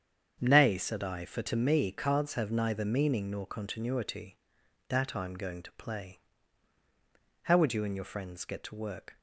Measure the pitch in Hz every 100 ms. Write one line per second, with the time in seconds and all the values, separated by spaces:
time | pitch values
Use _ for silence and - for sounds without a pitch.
0 | _ _ _ _ 123 143 135 92 - 107
1 | 98 90 87 - - 117 127 156 98 -
2 | 143 143 147 - 104 113 113 107 104 123
3 | 147 117 98 101 95 - 101 - 117 131
4 | 107 92 92 _ _ _ _ _ _ 127
5 | 131 107 92 92 92 87 - - - 107
6 | 92 - _ _ _ _ _ _ _ _
7 | _ _ _ _ - 180 147 107 104 98
8 | 92 104 95 90 - 95 - 107 107 95
9 | - -